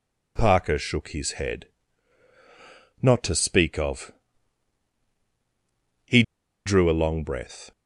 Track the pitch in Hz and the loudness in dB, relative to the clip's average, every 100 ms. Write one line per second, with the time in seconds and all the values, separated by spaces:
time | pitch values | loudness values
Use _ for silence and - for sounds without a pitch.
0 | _ _ _ - 110 92 - 73 - 78 | _ _ _ 0 4 4 2 -4 -4 -8
1 | - 78 69 - 65 57 - _ _ _ | -6 -8 -8 -8 -8 -8 -14 _ _ _
2 | _ _ _ _ _ - - - _ _ | _ _ _ _ _ -20 -20 -20 _ _
3 | 123 120 - - - 101 80 - 73 69 | 2 2 0 -4 0 2 0 -2 -6 -8
4 | - _ _ _ _ _ _ _ _ _ | -16 _ _ _ _ _ _ _ _ _
5 | _ _ _ _ _ _ _ _ _ _ | _ _ _ _ _ _ _ _ _ _
6 | _ 123 110 _ _ _ - 98 85 80 | _ 2 2 _ _ _ 0 2 4 2
7 | 80 80 73 64 57 - - _ | 0 -2 -6 -8 -10 -18 -20 _